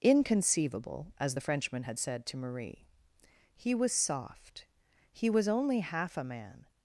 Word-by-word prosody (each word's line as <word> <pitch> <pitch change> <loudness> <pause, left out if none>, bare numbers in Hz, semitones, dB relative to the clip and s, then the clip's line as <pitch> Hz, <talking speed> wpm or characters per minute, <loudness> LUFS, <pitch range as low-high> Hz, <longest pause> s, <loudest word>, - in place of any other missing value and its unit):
Inconceivable, 195 - +4
as 140 -2 -1
the 140 - -4
Frenchman 135 -4 -2
had 120 -2 -7
said 120 -2 -3
to - - -5
Marie. 125 - -9 0.7
He 245 +1 -1
was 245 0 +2
soft. - - -1 0.5
He 230 - 0
was 220 -1 +4
only 245 +3 +2
half 165 -1 -4
a 155 - -3
man. 115 -5 -12
155 Hz, 150 wpm, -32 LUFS, -, 0.7 s, Inconceivable